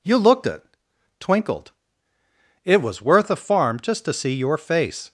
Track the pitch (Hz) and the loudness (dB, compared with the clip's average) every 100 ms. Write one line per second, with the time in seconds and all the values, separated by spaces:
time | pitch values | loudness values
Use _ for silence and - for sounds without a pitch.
0 | 175 240 208 160 - 78 _ _ _ _ | 2 4 4 4 0 -8 _ _ _ _
1 | _ _ - 202 208 80 - _ _ _ | _ _ -2 0 0 -8 -10 _ _ _
2 | _ _ _ _ _ _ - 196 117 95 | _ _ _ _ _ _ 0 0 0 -4
3 | 107 190 208 190 - 202 131 117 - 220 | 2 2 2 -6 0 0 0 -2 -6 -6
4 | - 135 131 131 131 151 - 165 110 - | -6 -4 -4 -4 -4 -4 -2 -2 -2 -8
5 | - | -16